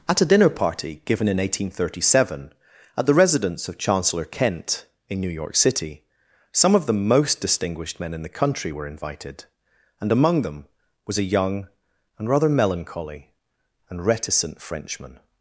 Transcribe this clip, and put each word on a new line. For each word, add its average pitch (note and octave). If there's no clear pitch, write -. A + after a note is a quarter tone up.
At F#3
a F#3
dinner G3
party E2
given G#2+
in G2
eighteen F#2+
thirty F2+
seven, D#2
at B2+
the C#3+
residence C#3
of F2+
Chancellor F2
Kent, -
in G2
New F#2
York D#2
City, -
some F#3+
of F#3
the B2
most A2+
distinguished E2+
men E2
in D#2+
the D#2+
country C#3
were D2
invited, D2+
and G#2
among D3+
them D2
was G2+
a G#2
young G2
and G#2+
rather D3
melancholy E2+
and F2+
reticent -
Frenchman. C#2+